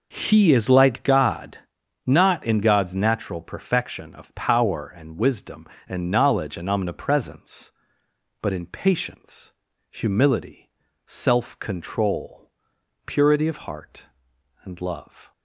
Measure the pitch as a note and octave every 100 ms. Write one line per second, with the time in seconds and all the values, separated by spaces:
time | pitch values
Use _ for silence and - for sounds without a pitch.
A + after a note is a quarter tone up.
0 | _ - - G#3+ G3 B2 A2 C3 C#3 -
1 | - C3+ B2 E2 D2 - _ _ _ _
2 | - D3 F#3+ F3 A2+ A2 G#2+ G#2 F#2 F#2
3 | G#2+ A2 - E2+ - - - B2 - -
4 | E2 D#2 - - - A#2+ A2+ - C#2 E2
5 | D#2+ D#2+ B2+ A2 - D#2+ D#2+ - - F2+
6 | F2 G#2 C#3+ G#2 D2+ F2 F2+ G2+ F2 -
7 | - D3 D#2+ E2+ - - - _ _ _
8 | _ _ _ _ G#2+ F#2 F2 - F#3+ F3+
9 | - - - - - _ _ _ _ -
10 | A2 G2 C#3+ G#2 D#2+ - _ _ _ _
11 | _ - - B2 - - - F2+ - -
12 | G#2 E2 D2 - _ _ _ _ _ _
13 | - - D3 D3 D#3 D#3+ - D#2 - -
14 | - _ _ _ _ _ G2 E2+ F2+ D#2
15 | - - - _